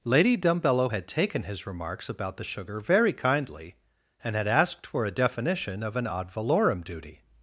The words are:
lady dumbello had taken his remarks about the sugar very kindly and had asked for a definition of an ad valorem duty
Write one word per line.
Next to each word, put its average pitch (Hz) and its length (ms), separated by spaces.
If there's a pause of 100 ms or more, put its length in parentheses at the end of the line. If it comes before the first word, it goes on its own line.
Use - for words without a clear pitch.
lady 170 320
dumbello 156 560
had 101 200
taken - 340
his 95 240
remarks 87 420
about 95 280
the - 80
sugar 101 340
very 190 320
kindly 127 640 (480)
and 110 120
had 107 120
asked 139 400
for - 180
a 101 60
definition 120 720
of 110 140
an 120 100
ad 90 240
valorem 120 520
duty 80 380 (220)